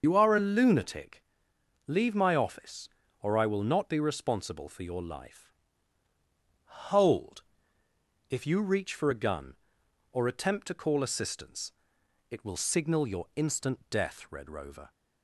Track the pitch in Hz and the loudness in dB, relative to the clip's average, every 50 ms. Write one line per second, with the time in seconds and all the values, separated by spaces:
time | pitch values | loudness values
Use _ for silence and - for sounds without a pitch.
0 | - 151 180 202 214 220 214 208 202 202 202 226 254 254 196 127 - - - 76 | 2 6 6 8 8 8 6 4 4 2 4 6 6 8 6 6 4 -2 -10 -12
1 | 69 - - - _ _ _ _ _ _ _ _ _ _ _ _ _ - 147 190 | -12 -14 -20 -20 _ _ _ _ _ _ _ _ _ _ _ _ _ -2 0 0
2 | 233 240 202 202 190 185 170 147 113 - - - - - - - - - _ _ | 0 0 2 2 2 4 4 4 2 0 -4 -14 -18 -16 -16 -16 -16 -18 _ _
3 | _ _ _ _ - 104 107 110 110 110 104 101 101 113 156 202 - _ 165 151 | _ _ _ _ -2 0 2 4 4 2 2 0 0 0 0 0 0 _ -2 -2
4 | 151 151 143 - - - 117 98 - - 80 78 73 73 - - 90 87 87 90 | 0 -2 -4 -2 -2 -2 -2 -2 -4 -8 -10 -10 -12 -14 -12 -12 -10 -8 -6 -6
5 | 87 82 78 67 64 60 - - - _ _ _ _ _ _ _ _ _ _ _ | -6 -8 -10 -10 -14 -18 -20 -20 -20 _ _ _ _ _ _ _ _ _ _ _
6 | _ _ _ _ _ _ _ _ _ _ _ _ _ _ - - - - 196 202 | _ _ _ _ _ _ _ _ _ _ _ _ _ _ -20 -16 -6 2 4 6
7 | 196 175 120 80 - - - - _ _ _ _ _ _ _ _ _ _ _ _ | 6 6 4 2 0 -10 -20 -20 _ _ _ _ _ _ _ _ _ _ _ _
8 | _ _ _ _ _ _ 131 123 - 143 165 202 214 185 190 196 185 - - - | _ _ _ _ _ _ -6 -4 -2 0 0 0 2 0 0 -2 -2 -6 -6 -2
9 | 156 147 127 107 113 107 95 78 67 65 - _ _ _ _ _ _ _ _ _ | 0 0 0 2 0 0 0 -2 -6 -12 -18 _ _ _ _ _ _ _ _ _
10 | _ _ - 127 120 123 123 - - 190 208 - - - 175 - - 160 147 143 | _ _ -4 -2 -2 -2 -2 -2 -2 -2 -2 -2 -6 -10 -12 -4 -2 0 0 0
11 | 135 - - - - - - - 67 64 - - - - _ _ _ _ _ _ | -2 -2 -4 -6 -6 -6 -6 -10 -14 -16 -14 -14 -14 -14 _ _ _ _ _ _
12 | _ _ _ _ _ _ 120 - - 107 90 - - - - 175 151 156 165 156 | _ _ _ _ _ _ -14 -10 -8 -8 -6 -4 -4 0 -2 0 0 0 0 0
13 | 147 113 92 87 85 _ _ - 151 151 - - - 135 127 - _ _ - 107 | 0 -2 -4 -6 -8 _ _ -4 -2 -2 -2 -4 -4 -4 -6 -6 _ _ -2 -2
14 | 90 - - - - - - 71 69 71 76 73 69 71 69 67 69 - _ _ | -2 -2 -4 -14 -16 -14 -14 -14 -12 -12 -12 -12 -12 -12 -14 -16 -20 -20 _ _
15 | _ _ _ _ | _ _ _ _